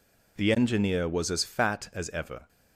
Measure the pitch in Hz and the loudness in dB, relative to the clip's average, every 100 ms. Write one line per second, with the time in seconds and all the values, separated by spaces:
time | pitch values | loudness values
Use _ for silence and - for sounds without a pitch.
0 | _ _ _ - 101 110 123 110 98 90 | _ _ _ -2 2 4 4 2 2 2
1 | 85 87 85 87 - - 113 104 - 98 | 0 -2 -2 -2 -4 0 0 -2 -8 -10
2 | 82 85 78 62 - _ _ | -6 -6 -8 -12 -16 _ _